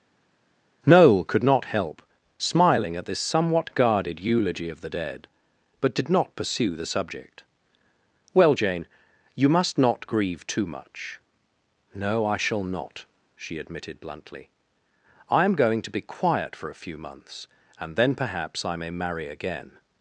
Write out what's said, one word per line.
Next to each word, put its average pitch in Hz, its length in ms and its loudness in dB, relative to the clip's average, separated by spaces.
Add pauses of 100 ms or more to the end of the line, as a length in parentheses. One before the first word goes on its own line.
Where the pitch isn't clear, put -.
(840)
Noel 143 380 8
could 107 220 0
not 135 220 2
help 90 360 -4 (360)
smiling 123 580 2
at 87 100 -8
this 98 140 -6
somewhat 165 560 -2
guarded 95 440 2
eulogy 92 480 -2
of 78 120 -12
the 80 100 -10
dead, 78 380 -8 (520)
but 131 140 0
did 131 160 -4
not 175 240 0
pursue - 400 -4
the 80 120 -10
subject. - 580 -8 (880)
"Well, 165 220 8
Jane, 90 320 -2 (480)
you 135 120 4
must 175 300 2
not 123 300 2
grieve 98 360 -2
too 107 220 -2
much." - 540 -14 (760)
"No, 104 320 -2
I 104 100 0
shall 104 280 -2
not," 92 420 -8 (300)
she - 220 -10
admitted 76 420 -12
bluntly, 76 480 -14 (840)
"I 156 140 4
am 202 100 2
going 113 280 2
to - 80 -10
be 104 120 -4
quiet 135 540 -2
for - 120 -10
a 73 140 -12
few 80 160 -10
months 71 480 -16 (320)
and 82 160 -10
then 127 220 2
perhaps 92 480 -6
I 87 100 -4
may 82 160 -8
marry 85 380 -6
again. 76 500 -10 (240)